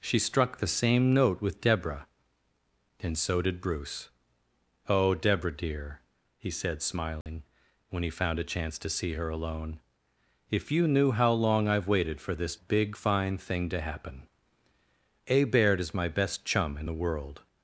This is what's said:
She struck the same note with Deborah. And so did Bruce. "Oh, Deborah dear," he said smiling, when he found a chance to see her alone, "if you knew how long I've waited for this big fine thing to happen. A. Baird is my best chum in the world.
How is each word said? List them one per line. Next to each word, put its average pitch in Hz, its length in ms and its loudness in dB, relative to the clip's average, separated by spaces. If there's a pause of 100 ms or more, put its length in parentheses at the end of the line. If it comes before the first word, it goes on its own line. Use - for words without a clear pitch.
She - 140 0
struck 123 400 0
the 101 100 -2
same 123 460 4
note 123 280 4
with 98 200 -2
Deborah. 87 460 0 (920)
And 82 160 -2
so 87 280 0
did 90 180 0
Bruce. 78 480 -6 (800)
"Oh, 95 240 4
Deborah 90 420 0
dear," 76 460 -8 (380)
he 92 100 -6
said 82 320 -4
smiling, 80 640 -6 (480)
when 87 100 -4
he 85 80 -2
found 82 300 -2
a 82 120 -6
chance 80 280 -4
to 95 100 -6
see 87 240 -4
her 80 160 -4
alone, 80 500 -6 (720)
"if - 220 -2
you 165 160 2
knew 139 240 4
how 117 200 4
long 110 360 4
I've 104 200 2
waited 85 320 2
for - 140 -4
this 82 220 -4
big 104 420 -2
fine 98 460 0
thing 90 320 -4
to 87 100 -2
happen. 78 480 -10 (1000)
A. 139 160 4
Baird 107 360 4
is 87 140 -4
my 87 140 0
best 95 360 -2
chum 76 320 0
in 76 120 -6
the 80 140 -4
world. 76 420 -4 (220)